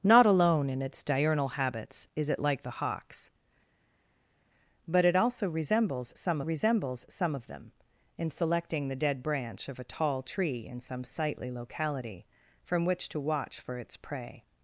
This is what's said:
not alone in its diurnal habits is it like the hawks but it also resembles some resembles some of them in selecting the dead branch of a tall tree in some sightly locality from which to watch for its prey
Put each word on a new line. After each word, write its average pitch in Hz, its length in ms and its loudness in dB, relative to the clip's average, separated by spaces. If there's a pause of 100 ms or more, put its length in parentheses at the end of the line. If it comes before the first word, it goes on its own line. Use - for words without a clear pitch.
not 226 220 10
alone 170 460 6
in 131 100 -2
its 135 220 -4
diurnal 147 460 2
habits 123 640 -4
is 151 120 -2
it 147 120 0
like 143 240 0
the 120 140 -8
hawks - 520 -6 (1600)
but 170 180 4
it 175 100 6
also 214 320 2
resembles 160 680 0
some 156 260 0
resembles 156 680 0
some 160 260 -2
of 131 120 -6
them 110 260 -14 (460)
in 165 120 -2
selecting 160 600 0
the 135 100 -4
dead 139 240 0
branch 131 460 -4
of 127 100 -10
a 123 40 -8
tall 139 380 -2
tree 135 440 -2
in 123 160 -8
some 127 240 -6
sightly 151 440 -4
locality 123 760 -6 (360)
from 170 220 0
which 180 240 0
to 151 120 -4
watch 143 420 -2
for 123 160 -6
its - 180 -8
prey - 480 -10 (200)